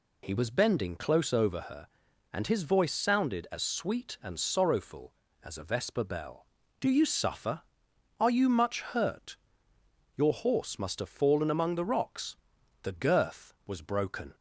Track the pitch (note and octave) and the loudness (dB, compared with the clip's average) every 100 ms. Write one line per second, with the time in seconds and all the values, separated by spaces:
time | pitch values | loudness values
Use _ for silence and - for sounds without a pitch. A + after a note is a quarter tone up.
0 | _ _ - G2+ A#2+ B2 A3 F3 F2+ E2+ | _ _ -4 -2 0 2 4 4 0 -4
1 | - D#3+ D#3 A#2 G#2+ F2 - D2 D#2 _ | 0 2 2 2 2 0 -8 -14 -16 _
2 | _ _ _ E2+ G#2+ A3 C#3+ F#3+ F3 - | _ _ _ -6 -2 -2 2 2 2 0
3 | - G3+ D#3 F#2 E2+ E2+ - - E3+ A#3+ | 0 0 0 -4 -6 -6 -6 -4 -2 -4
4 | - - G2+ E2 - - F#3 A#2 - C#2+ | -4 -10 -8 -6 -2 2 2 2 -2 -16
5 | B1+ _ _ _ - D#2 D2 A#2+ - - | -16 _ _ _ -14 -12 -2 -2 -2 -4
6 | F#2+ E2+ C#2+ B1+ _ _ _ _ C4 C4 | -4 -4 -8 -14 _ _ _ _ 2 4
7 | D#4 - F#2 - A2+ - _ _ _ _ | 2 2 -2 -2 -6 -6 _ _ _ _
8 | _ _ A#3 B3 C4 A#3+ A#3 - - A#3+ | _ _ 2 4 4 4 2 -2 -4 0
9 | E3+ - - - _ _ _ _ _ _ | 0 -2 -16 -20 _ _ _ _ _ _
10 | _ - D3 - A#3+ B3+ - - G2 - | _ 2 2 2 0 0 -2 -6 -6 -4
11 | G2 - C#3+ D3+ D#3 D#3 E3 E3+ F3 B3+ | -8 2 4 4 4 2 0 0 -2 -2
12 | - - - - _ _ _ _ - F2 | -2 -6 -12 -14 _ _ _ _ -8 -2
13 | C3+ F3 E2+ - - _ - F#2 D2+ G2+ | 2 4 2 -4 -20 _ -10 -10 -2 -2
14 | G2 - D2 - | 0 -4 -10 -12